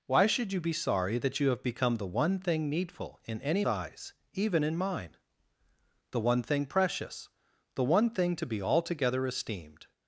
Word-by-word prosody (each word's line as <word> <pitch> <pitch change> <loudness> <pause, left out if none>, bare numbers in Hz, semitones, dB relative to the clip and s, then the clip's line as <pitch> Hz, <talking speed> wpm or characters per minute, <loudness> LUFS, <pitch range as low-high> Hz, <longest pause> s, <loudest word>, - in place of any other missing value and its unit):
Why 195 - +6
should 220 -1 +1
you 190 - 0
be 165 -1 -1
sorry 100 - 0
that 135 +1 -1
you 140 -1 +4
have 125 -1 -1
become 125 -1 +1
the 105 -4 -4
one 165 - +1
thing 160 -5 0
needful 175 +4 -4
in 110 -1 -6
any 170 +8 +1
eyes, - - -3 0.2
even 190 -6 +1
in 155 +2 0
mine? 180 - -3 0.9
The 120 - -1
one 120 +2 +3
thing 145 +4 0
precious, 190 +5 -1 0.5
the 130 - +1
one 205 - +4
thing 180 -5 +1
to 170 -1 -4
be 110 -4 -3
altogether 130 - +1
esteemed! 95 -11 -6
150 Hz, 180 wpm, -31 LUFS, 120-180 Hz, 0.9 s, Why